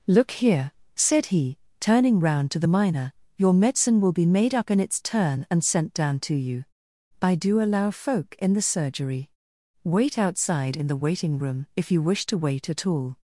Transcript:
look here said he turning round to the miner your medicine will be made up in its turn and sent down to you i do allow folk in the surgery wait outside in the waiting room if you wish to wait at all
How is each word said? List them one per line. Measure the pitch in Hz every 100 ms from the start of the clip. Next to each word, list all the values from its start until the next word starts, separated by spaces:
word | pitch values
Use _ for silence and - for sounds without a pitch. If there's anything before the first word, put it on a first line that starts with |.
| -
look | 185 262
here | - 240 156 135 _ - -
said | - 302 -
he | 180 131 143 - _
turning | - 233 254 208
round | 160 147 139
to | 165
the | 170
miner | 190 202 139 131 - - -
your | 190
medicine | 185 220 - 247 220
will | 196
be | 170 170
made | 190 240
up | 254 -
in | 202
its | - -
turn | - 226 170 135 -
and | 170
sent | - 170 156
down | - 147 139
to | -
you | 147 127 123 - _ _ _ _ _
i | 185
do | 170 190 220
allow | 214 202 202
folk | - - 240 - -
in | 190
the | 196
surgery | - 180 139 - 135 131 135 _ _ _ _ _
wait | 175 185 277 -
outside | 190 175 - 156 131 135
in | 147
the | 139
waiting | 147 180 165 143
room | 139 131 139
if | - 165
you | 175
wish | 151 202 -
to | 190
wait | 151 135 -
at | 156 196
all | 156 127 131 _